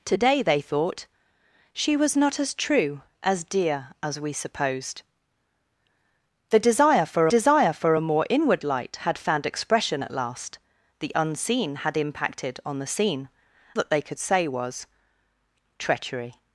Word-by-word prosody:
Today 255 +7 +3
they 150 -10 +3
thought: 150 +4 -3 0.7
"She 305 -1 +1
was 295 -1 +2
not 285 +1 +3
as 285 0 -1
true, 145 - 0 0.2
as 190 -2 +1
dear, 160 -5 -2
as 150 -1 -5
we 150 0 -6
supposed." 130 -1 -4 1.5
The 220 - +7
desire 235 - +5
for 165 +1 +2
desire 235 - +5
for 160 +2 +2
a 160 - +3
more 155 0 +1
inward 255 - +3
light 135 -4 -3
had 170 -1 -1
found 150 -1 -1
expression 220 -11 0
at - - -7
last, 125 -2 -6 0.4
the - - -6
unseen 160 - -1
had 155 +1 -3
impacted 145 -3 -4
on 145 -2 -6
the 135 - -7
seen, 140 -8 -1 0.5
that - - -2
they 155 -1 +3
could 145 0 -12
say 185 -4 +1
was 125 -2 -6 0.9
"Treachery." 125 -1 -4
155 Hz, 145 wpm, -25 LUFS, 140-225 Hz, 1.5 s, The